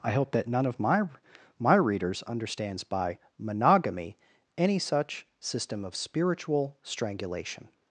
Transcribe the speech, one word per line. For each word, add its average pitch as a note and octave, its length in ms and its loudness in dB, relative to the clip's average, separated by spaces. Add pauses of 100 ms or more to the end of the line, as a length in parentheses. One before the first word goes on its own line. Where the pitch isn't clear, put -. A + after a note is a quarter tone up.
I A#2 80 0
hope C3 200 2
that A#2 160 0
none B2 180 2
of B2 140 -2
my D#3 240 4 (560)
my B2+ 160 8
readers G2+ 480 2
understands G#2+ 600 -6
by F2+ 360 -2 (180)
"monogamy" G#2+ 800 2 (400)
any F#3 220 2
such - 480 -4 (120)
system G#2+ 460 -6
of F#2 100 -10
spiritual D#3 840 -2
strangulation. G2 920 -6 (200)